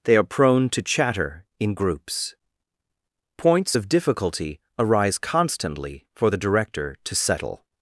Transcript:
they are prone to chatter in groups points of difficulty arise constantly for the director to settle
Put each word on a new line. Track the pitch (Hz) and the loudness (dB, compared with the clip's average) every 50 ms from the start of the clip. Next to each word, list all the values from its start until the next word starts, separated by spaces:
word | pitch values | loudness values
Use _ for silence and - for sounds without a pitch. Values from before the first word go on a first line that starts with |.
| _ | _
they | - 113 | 6 4
are | 107 98 | 4 4
prone | - - - 139 131 127 131 131 123 | 2 2 2 4 4 6 4 2 0
to | - - | -2 -4
chatter | 98 - - - 143 123 113 101 78 71 71 82 _ _ _ _ | -4 -2 -2 0 0 0 0 -2 -4 -4 -6 -14 _ _ _ _
in | 107 104 101 | -4 -4 -2
groups | 90 98 92 80 73 _ - - - - - - _ _ _ _ _ _ _ _ _ _ _ _ _ _ _ _ _ _ _ _ | 0 0 0 -2 -2 _ -10 -8 -8 -8 -10 -12 _ _ _ _ _ _ _ _ _ _ _ _ _ _ _ _ _ _ _ _
points | - - 165 170 185 190 - - | 2 4 4 4 4 2 0 -2
of | 120 101 | -2 0
difficulty | 98 160 175 - 151 117 - 101 87 - - 85 76 76 _ _ _ _ | 2 0 2 2 0 0 0 -2 -4 -2 -4 -8 -8 -8 _ _ _ _
arise | - 113 107 113 104 101 101 92 | -2 2 2 4 4 2 2 0
constantly | - - - - 165 175 160 - - - 87 76 71 69 71 69 67 _ _ _ | -2 -6 -2 0 0 0 0 -2 -4 -6 -6 -6 -6 -8 -10 -10 -14 _ _ _
for | - 117 | 0 2
the | 107 98 | 2 2
director | 92 92 101 98 107 107 - - - 73 71 69 _ _ | 0 0 2 2 2 0 -2 -6 -6 -6 -6 -8 _ _
to | - - | -6 -4
settle | - - - 92 76 - 58 50 - _ _ _ _ | -4 -2 -2 -2 -2 -4 -10 -10 -12 _ _ _ _